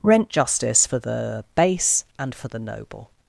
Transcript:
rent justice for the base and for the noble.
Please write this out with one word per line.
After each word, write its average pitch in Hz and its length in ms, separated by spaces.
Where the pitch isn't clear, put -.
rent 220 260
justice - 580
for 131 120
the 113 460
base 185 480
and 131 160
for - 140
the 113 120
noble. 107 500